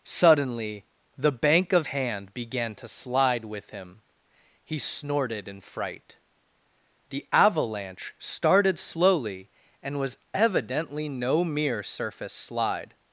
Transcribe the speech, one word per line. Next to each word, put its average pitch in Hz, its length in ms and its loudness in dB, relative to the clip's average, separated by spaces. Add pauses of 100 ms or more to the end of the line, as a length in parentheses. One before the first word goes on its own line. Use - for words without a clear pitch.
Suddenly 120 800 2 (320)
the 143 140 2
bank 156 420 2
of 170 140 4
hand 110 480 -6
began 117 440 -6
to 117 100 -12
slide 123 580 0
with 104 260 -10
him. 95 320 -14 (600)
He 156 160 -6
snorted 123 720 -2
in 98 120 -12
fright. - 580 -10 (920)
The - 240 -8
avalanche 117 880 0
started 190 600 4
slowly 131 720 0 (320)
and 143 180 -4
was 135 200 -2 (140)
evidently 151 760 0
no 135 340 0
mere 147 400 -2
surface 110 500 -6
slide. 107 600 -4 (180)